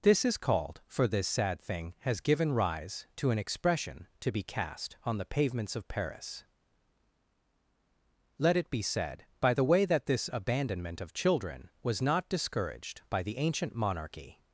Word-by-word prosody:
This 210 +2 +8
is 245 -3 +4
called, - - 0
for - - +2
this - - 0
sad - - +1
thing 85 0 -6
has 125 -7 -1
given 150 0 +3
rise 90 -6 -1
to 140 - +2
an 115 - +3
expression, 165 - -1
"to - - 0
be - - -2
cast - - -5
on 115 -3 -1
the 95 - -7
pavements 125 -8 0
of - - -6
Paris." - - -6 2.0
Let 170 +4 +5
it 175 - -1
be 125 -6 -1
said 100 - -2 0.2
by 125 -1 +6
the 135 - +3
way, 175 +8 +7
that 165 -8 +2
this 135 -3 +1
abandonment 95 -8 -2
of 90 -2 -9
children 145 - 0
was 120 +1 0
not 150 +7 +2
discouraged 180 -5 -3
by 95 - 0
the 105 +4 -5
ancient 150 -2 0
monarchy. 95 -9 -4
125 Hz, 165 wpm, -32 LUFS, 95-155 Hz, 2.0 s, This